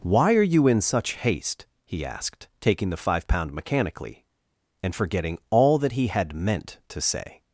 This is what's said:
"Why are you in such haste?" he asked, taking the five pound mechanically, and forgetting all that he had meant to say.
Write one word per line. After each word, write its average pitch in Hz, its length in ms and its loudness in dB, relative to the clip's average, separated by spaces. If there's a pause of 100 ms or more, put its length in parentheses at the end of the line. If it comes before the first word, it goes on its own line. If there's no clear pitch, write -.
"Why 123 320 4
are 220 80 6
you 165 260 4
in 113 140 6
such - 320 -2
haste?" - 540 -4 (180)
he 82 180 -6
asked, - 440 -10 (120)
taking 104 300 2
the 85 60 -2
five 85 320 -2
pound 80 240 0
mechanically, 78 720 -6 (580)
and 90 140 -4
forgetting 85 440 -2 (120)
all 135 280 6
that 139 140 -2
he 123 140 0
had 92 280 -4
meant 87 440 -4 (100)
to - 120 -10
say. - 420 -6 (120)